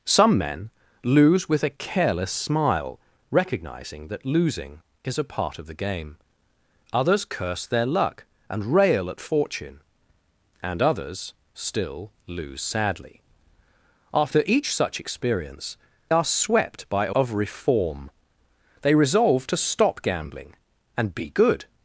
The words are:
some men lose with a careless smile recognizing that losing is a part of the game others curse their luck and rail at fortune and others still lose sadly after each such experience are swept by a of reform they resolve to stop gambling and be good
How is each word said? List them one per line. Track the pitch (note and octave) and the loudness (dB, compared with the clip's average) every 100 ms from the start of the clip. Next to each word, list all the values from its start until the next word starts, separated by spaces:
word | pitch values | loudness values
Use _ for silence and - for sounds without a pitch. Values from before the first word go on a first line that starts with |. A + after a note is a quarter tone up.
some | - - A3 C3+ | 2 6 6 6
men | D#2 C#2+ G#2+ _ _ _ | 0 -6 -12 _ _ _
lose | A#2+ D3 D3 F#3 - | 2 6 8 6 2
with | D3+ | 0
a | D3 | 0
careless | _ - G3 D3+ E2+ F#2+ | _ -4 0 0 0 -4
smile | - - D3+ D3 E2+ C2+ A1 _ _ _ | -6 -2 2 2 0 -2 -12 _ _ _
recognizing | D3+ F#3 G2+ D#2+ B1 - D2+ D#2 | 0 0 -6 -6 -12 -12 -14 -10
that | G#2 | -8
losing | C3 D#3+ E3 G2 C#2 D2+ _ _ | 0 2 2 -2 -10 -14 _ _
is | C3+ C3 | -6 -6
a | |
part | C3+ - E2 - | -4 -4 -4 -6
of | D#2 | -14
the | |
game | D#2 G2 F#2 D#2 D2+ _ _ _ _ _ _ _ | -6 -4 -4 -8 -16 _ _ _ _ _ _ _
others | A#2+ C#3 G#3 | 0 2 0
curse | - - F2+ F2 - | -2 -6 -4 -6 -2
their | A#2+ | 0
luck | A#2+ F3+ C3 - - _ _ | 0 0 -2 -4 -20 _ _
and | G#2 G#2 | -6 2
rail | E3+ G3 A#2 F2+ | 4 4 2 -2
at | - | -8
fortune | - D3+ - - C#2 C#2 _ _ _ _ _ _ _ _ | -2 -2 -2 -6 -12 -16 _ _ _ _ _ _ _ _
and | F2+ F2 | -8 0
others | C#3 A2+ C#2 F#2 - _ _ | 0 0 -8 -10 -14 _ _
still | - - A2+ E2 C#2+ G#2 _ - | -12 -6 -4 -4 -8 -14 _ -10
lose | F2 D2 C2 | -8 -8 -10
sadly | - A2 G#2 F2+ C2 - _ _ _ _ _ _ _ _ _ | -6 0 0 -2 -10 -20 _ _ _ _ _ _ _ _ _
after | - D3 D3+ D#3+ | 0 4 2 4
each | C4 C#4+ | 0 0
such | - A#2 - | -2 -2 -2
experience | - - B2 G#2 C#2+ C#2+ - - _ _ _ | -12 -6 -2 -2 -4 -12 -14 -14 _ _ _
are | E3 D#3+ | 0 2
swept | - - A3 - - - | -2 2 2 0 -8 -4
by | G2 G#2 | -2 2
a | |
of | - B2+ | 0 0
reform | G#2 G#2 - - A#2+ F2 C#2 C2+ _ _ _ _ _ _ _ | 0 -2 -2 0 2 0 -4 -14 _ _ _ _ _ _ _
they | C#3+ | 2
resolve | D3+ C#3+ F#3+ A#3 C3 | 4 6 4 4 2
to | - F3 | 0 -4
stop | - - G3+ - | -2 2 2 2
gambling | G#2+ F2 D2 C#2 C#2 - _ _ _ - | -4 -2 -6 -12 -16 -20 _ _ _ -4
and | G#2+ | -4
be | E2+ E2+ | -4 -4
good | - A#3 - - _ | 2 2 2 -6 _